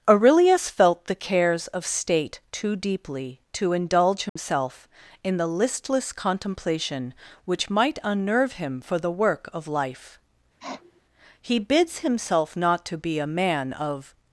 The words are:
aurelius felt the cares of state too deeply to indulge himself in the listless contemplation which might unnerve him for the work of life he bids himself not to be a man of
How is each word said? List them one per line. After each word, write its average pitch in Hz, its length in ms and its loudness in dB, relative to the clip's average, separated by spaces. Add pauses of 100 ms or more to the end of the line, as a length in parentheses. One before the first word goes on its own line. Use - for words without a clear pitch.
aurelius 311 580 6
felt - 380 4
the 190 100 -2
cares 175 520 0
of 180 180 -8
state - 540 -2 (120)
too 214 240 -4
deeply 143 640 -6 (140)
to 180 200 0
indulge 180 500 2
himself - 640 -6 (360)
in 190 140 -2
the 170 80 0
listless 254 680 -2
contemplation 165 1000 -4 (320)
which 180 240 -4
might 226 340 0
unnerve 208 500 0
him 135 280 -8
for 175 180 -4
the 170 140 -4
work 185 400 -2
of 156 160 -10
life 139 500 -6 (1200)
he 240 160 0
bids 302 400 2
himself 208 580 0
not 175 300 0
to 165 120 -8
be 160 200 -4
a 147 80 -2
man 156 460 -2
of 143 420 -8 (180)